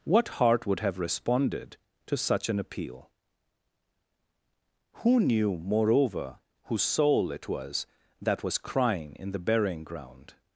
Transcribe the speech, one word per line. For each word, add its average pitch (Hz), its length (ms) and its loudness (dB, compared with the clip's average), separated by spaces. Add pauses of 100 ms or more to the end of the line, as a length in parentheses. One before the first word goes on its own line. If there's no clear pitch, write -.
What 208 260 2 (100)
heart 120 260 4
would 98 140 2
have 98 180 -2
responded 90 800 -2 (300)
to 143 100 -2
such - 320 -2
an 101 100 0
appeal? 67 520 -8 (1900)
Who 247 160 4
knew, 110 380 2
moreover, 101 800 0 (260)
whose 107 180 -2
soul 131 480 2
it 71 160 -8
was 69 380 -6 (360)
that 101 220 0
was 92 140 -4
crying 98 600 -2
in 95 140 -6
the 95 80 -4
burying 95 440 0
ground? 67 500 -12 (220)